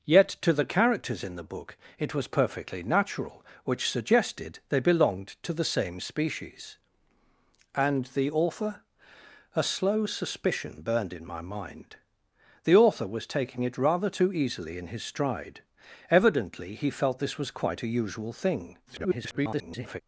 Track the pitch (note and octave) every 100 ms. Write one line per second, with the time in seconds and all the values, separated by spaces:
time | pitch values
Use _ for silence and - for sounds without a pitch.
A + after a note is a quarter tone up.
0 | - E3+ G3 - - D3 C#3 F3+ A#3+ G3
1 | - G#2 F#2+ F2 D#2+ F#2 - - - -
2 | D3+ D3 B2+ - B2 - - F#2 F2+ F3+
3 | G3 - - - - - - B2+ - B2+
4 | A2+ A#3 - - D#2 - _ C#3 D3+ E3+
5 | C3+ F#2+ G2 - - D#3 B2+ C3+ F#2+ F2+
6 | - - D#3 - - - - - _ _
7 | _ _ _ _ _ _ _ - C#3+ C#3
8 | B2+ C#3+ C#3 D#3 E3+ - G#3+ G3+ _ _
9 | - - - - _ - C#3+ - F#3+ G#3+
10 | G#3 - - - F#3+ - D2 C#2+ F2 A#2
11 | G2+ F2 E2 E2+ E2+ G#2 E2 D2 - -
12 | _ _ _ _ _ _ - F#3 A3+ -
13 | G2 A2 - D3+ B2+ B2 B2 B2 C#3 F3
14 | G3 - F#3 F3+ C3 - D#2 F2 E2+ A2
15 | - - C#3 F2+ D2+ - _ _ - -
16 | - E3+ A3 D3 F#2 - F2+ G#2+ C#3+ -
17 | C#3 B2+ C3+ - C#3 - - F2 A#2 A#2+
18 | G#2+ A2+ A2 A#2 F#3+ C3+ F2 - _ -
19 | G3 B2+ - - C#3+ B2+ - A#2+ A2+ F2+